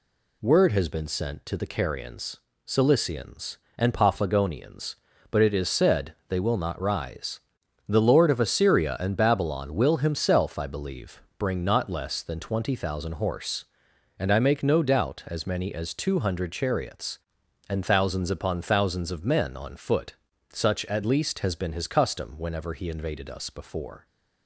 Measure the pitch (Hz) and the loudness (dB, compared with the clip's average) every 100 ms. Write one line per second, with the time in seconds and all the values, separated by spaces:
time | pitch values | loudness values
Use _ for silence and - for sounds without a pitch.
0 | _ _ _ _ 110 165 190 98 82 82 | _ _ _ _ 4 6 6 4 2 -2
1 | 78 - 71 76 - 90 101 - 87 67 | -4 -4 -4 -6 -6 -6 -4 -2 -2 -2
2 | 60 57 - - _ _ - - 135 139 | -8 -10 -12 -12 _ _ -4 2 4 4
3 | - 73 - - - - _ - 120 - | 2 -6 -10 -10 -12 -12 _ -2 0 4
4 | 104 - 98 104 98 71 50 50 - - | 4 4 2 2 2 -4 -12 -12 -12 -12
5 | _ _ _ 107 110 98 90 - 180 82 | _ _ _ 4 4 4 0 2 4 2
6 | 71 - _ 92 104 110 85 - 95 98 | -2 -14 _ -2 0 0 -2 -2 -2 -2
7 | 65 55 - - _ _ _ _ - 107 | -4 -10 -10 -12 _ _ _ _ 2 4
8 | 113 143 170 120 110 - 196 139 76 62 | 8 6 6 4 2 4 4 4 2 -2
9 | 95 98 110 107 82 69 69 82 131 160 | -2 2 2 2 0 -4 -6 0 2 2
10 | 151 147 - 151 80 - 73 73 71 65 | 0 0 2 2 2 -4 -6 -6 -8 -10
11 | 55 - _ _ 98 92 87 110 - 82 | -14 -18 _ _ -2 0 2 2 0 -4
12 | 67 - - 80 - 113 113 131 80 76 | -4 -6 -6 -8 -4 -4 -2 -4 -4 -4
13 | 80 80 101 62 - - - _ _ _ | -6 -4 -4 -4 -6 -8 -10 _ _ _
14 | _ - 95 104 127 147 139 160 135 131 | _ -6 2 4 4 2 2 2 4 2
15 | 76 - - 85 - 90 90 78 82 - | 0 -6 -8 -6 -4 -2 -2 -4 -6 -4
16 | - 190 107 90 90 - 131 104 64 - | 0 0 0 -2 -4 -2 -2 -2 -4 -8
17 | - - _ _ _ _ - 98 - 98 | -10 -10 _ _ _ _ -6 -4 2 4
18 | 95 92 90 92 92 87 - 101 98 90 | 4 0 -2 0 0 -2 2 2 2 0
19 | 82 85 92 151 73 65 69 71 - 104 | -4 -4 0 0 0 -6 -12 -12 -2 -2
20 | - _ _ _ _ - 110 104 - 104 | -2 _ _ _ _ 0 0 0 -2 -2
21 | 104 139 151 - 98 87 87 82 82 - | 0 0 -2 -2 -2 -2 -4 -4 0 2
22 | 135 - 58 71 82 80 82 80 87 80 | 0 -2 -8 -6 -6 -4 -6 -6 -6 -4
23 | 80 76 67 - - - - 82 65 - | -6 -6 -10 -10 -10 -10 -10 -8 -8 -14
24 | _ _ _ _ | _ _ _ _